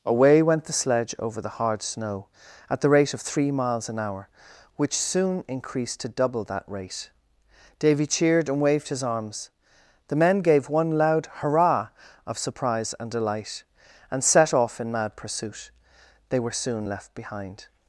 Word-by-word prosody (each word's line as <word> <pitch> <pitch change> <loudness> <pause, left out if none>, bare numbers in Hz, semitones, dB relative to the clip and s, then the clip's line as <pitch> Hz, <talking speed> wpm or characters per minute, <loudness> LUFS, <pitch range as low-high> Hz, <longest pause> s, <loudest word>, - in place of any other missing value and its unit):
Away 135 +6 +7
went 160 -2 +3
the 160 - -10
sledge 120 -6 +1
over 110 -1 -6
the 105 - -10
hard 110 -4 -2
snow 100 -3 -6 0.4
at - - -3
the 145 - +4
rate 145 -1 +5
of - - -8
three 140 -2 -1
miles 125 -4 -2
an 115 -1 -7
hour, 100 -2 -7 0.5
which 145 -1 0
soon 185 -1 0
increased 130 -1 -6
to - - -7
double 120 0 -1
that 100 +1 -7
rate. 95 -2 -10 0.7
Davy 150 0 +3
cheered 165 0 +3
and 140 +1 -1
waved 145 0 +2
his 140 -3 -4
arms. 115 -3 -5 0.6
The 145 - -4
men 175 +6 +4
gave 150 -6 +4
one 160 +1 +1
loud 160 0 +2
"hurrah" 150 -7 +3 0.4
of - - -7
surprise 115 -3 -3
and 115 -1 -10
delight, 105 -3 -4 0.5
and 130 0 -4
set 155 +5 +7
off 120 0 +1
in 115 -1 -6
mad 110 -3 -4
pursuit. - - -8 0.6
They 130 - +1
were 120 -1 -5
soon 110 -5 -3
left 100 -1 -9
behind. 100 -3 -12
125 Hz, 170 wpm, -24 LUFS, 110-150 Hz, 0.7 s, Away